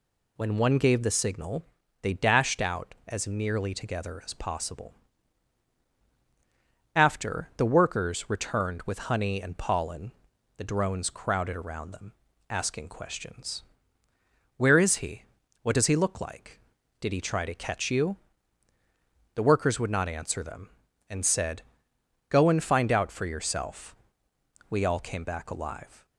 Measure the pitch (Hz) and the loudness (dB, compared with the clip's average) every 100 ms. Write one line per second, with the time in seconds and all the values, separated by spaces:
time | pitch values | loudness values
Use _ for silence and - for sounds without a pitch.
0 | _ _ _ - 110 107 120 139 135 123 | _ _ _ -6 -2 2 4 6 4 4
1 | 117 - 107 90 78 143 - _ _ _ | 2 0 -2 -4 -6 -8 -10 _ _ _
2 | 101 92 110 123 - - 95 87 - - | -4 2 6 6 4 -2 -2 -4 -8 -18
3 | - 110 101 104 107 107 98 92 101 87 | -8 -6 -4 -2 0 0 -2 -6 -6 -8
4 | 90 87 - - - 78 - - - _ | -6 -10 -12 -8 -6 -6 -8 -10 -16 _
5 | _ _ _ _ _ _ _ _ _ _ | _ _ _ _ _ _ _ _ _ _
6 | _ _ _ _ _ _ _ _ _ 160 | _ _ _ _ _ _ _ _ _ 4
7 | 151 - - - - - 117 151 180 107 | 6 4 -6 -6 -8 0 6 6 6 2
8 | 87 85 - 104 - 113 90 87 - - | -2 -4 -4 -4 0 0 0 -4 -6 -6
9 | - 117 101 95 90 87 - 92 82 85 | -2 0 0 -2 -6 -6 0 0 0 -6
10 | 107 - _ _ _ - 101 101 98 95 | -12 -14 _ _ _ -12 -4 0 0 -2
11 | 90 - - 95 92 87 87 80 82 - | -4 -4 -2 0 -2 -6 -8 -10 -10 -14
12 | 101 _ _ _ _ 98 - - 76 - | -18 _ _ _ _ -4 -4 -6 -14 -14
13 | - - - - - - - _ _ _ | -12 -10 -12 -12 -12 -12 -14 _ _ _
14 | _ _ _ _ _ - 131 151 190 - | _ _ _ _ _ 2 6 8 6 2
15 | 78 85 _ _ _ _ 117 127 113 151 | -4 -10 _ _ _ _ 0 2 4 4
16 | 185 - - - - - _ _ _ _ | 2 -2 -10 -10 -20 -20 _ _ _ _
17 | 107 95 - 98 85 85 - 92 - 127 | -4 -4 -2 -4 -4 -6 -8 -6 -2 0
18 | 165 196 _ _ _ _ _ _ _ _ | 0 -4 _ _ _ _ _ _ _ _
19 | _ _ _ - 117 151 143 120 110 101 | _ _ _ 0 4 4 4 0 0 0
20 | 90 78 80 - 87 - 98 _ _ _ | -2 -4 -6 -6 -6 -12 -16 _ _ _
21 | _ 98 92 - 82 82 - _ _ _ | _ -4 0 0 -2 -4 -14 _ _ _
22 | _ _ _ 139 160 160 - 131 117 113 | _ _ _ 4 6 4 2 2 4 2
23 | 95 - 90 78 - 78 64 - - - | 0 -4 -6 -4 -4 -4 -6 -10 -20 -20
24 | _ _ _ _ _ _ _ 104 95 87 | _ _ _ _ _ _ _ 0 2 0
25 | - 90 85 85 - 82 78 - - - | -4 -8 -6 -8 -8 -8 -8 -8 -16 -20
26 | _ | _